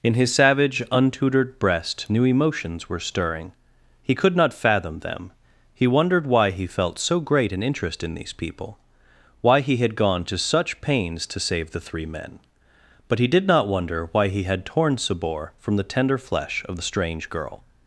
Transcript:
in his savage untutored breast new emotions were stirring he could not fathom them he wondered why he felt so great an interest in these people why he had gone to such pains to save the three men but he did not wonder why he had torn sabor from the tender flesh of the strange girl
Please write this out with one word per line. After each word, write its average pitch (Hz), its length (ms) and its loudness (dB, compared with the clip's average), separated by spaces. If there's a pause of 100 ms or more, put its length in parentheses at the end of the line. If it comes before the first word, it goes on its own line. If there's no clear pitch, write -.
in 113 120 4
his 123 180 4
savage 139 480 4 (100)
untutored 131 680 2
breast 87 500 0
new 110 140 2
emotions 127 680 0
were 87 100 -6
stirring 82 540 -4 (480)
he 131 140 0
could 185 200 2
not 165 180 4
fathom 87 480 0
them - 300 -10 (420)
he - 120 0
wondered 156 400 2
why 117 240 4
he 92 160 -4
felt 90 320 -4
so - 220 -2
great 139 320 0
an 92 100 -4
interest 110 420 -4
in 82 120 -6
these 82 180 -12
people - 460 -12 (640)
why 127 200 6
he 131 160 0
had 113 180 0
gone 92 300 0
to 95 140 -6
such - 420 -2
pains 90 460 -2
to - 120 -10
save 85 320 -4
the 85 100 -6
three 80 260 -10
men 78 320 -12 (680)
but 113 120 0
he 123 80 4
did 175 180 2
not 160 220 2
wonder 85 440 -2
why 104 180 2
he 98 140 -4
had 90 220 -2
torn 151 320 0
sabor 82 600 -4
from 104 180 0
the 98 140 -4
tender 131 260 0
flesh - 500 -4
of 92 100 -8
the 85 80 -8
strange 82 460 -4
girl - 360 -8 (220)